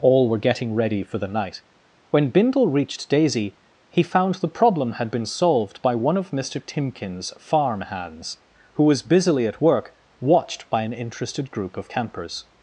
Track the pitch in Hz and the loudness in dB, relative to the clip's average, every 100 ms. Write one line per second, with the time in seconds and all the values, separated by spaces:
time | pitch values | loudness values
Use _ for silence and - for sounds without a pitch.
0 | 131 131 123 113 123 120 120 110 113 104 | 6 4 4 2 0 0 -2 -2 0 -2
1 | 95 107 95 107 95 - _ _ _ _ | -4 -6 -4 -4 -6 -10 _ _ _ _
2 | _ 151 143 175 240 269 220 139 139 - | _ 0 4 2 2 2 2 2 -2 -8
3 | - 143 156 117 104 _ _ _ _ - | -2 2 2 0 -4 _ _ _ _ -2
4 | 165 185 190 185 165 - 233 165 123 107 | 2 0 0 -2 -4 4 4 4 -2 -2
5 | 117 120 110 - 175 135 104 - 127 120 | -4 -4 -4 0 2 2 0 -2 -2 0
6 | 123 190 180 135 131 - - - 135 - | 0 0 -2 -6 -6 -10 -8 -6 -6 -6
7 | 101 90 - - - 156 139 104 92 95 | -10 -10 -12 -16 -2 0 0 -4 -8 -8
8 | 87 80 - - _ _ _ - 151 139 | -10 -12 -16 -16 _ _ _ 2 4 4
9 | - 180 185 143 113 - 156 123 - _ | 4 2 4 0 0 2 2 2 -2 _
10 | _ _ 131 165 - - - 113 110 120 | _ _ 2 2 2 -14 -4 -4 -2 -6
11 | 117 - 123 - 135 - 95 - - 127 | -10 -8 -8 -6 -6 -6 -6 -8 -8 -6
12 | 110 - 85 - - _ | -6 -8 -12 -12 -16 _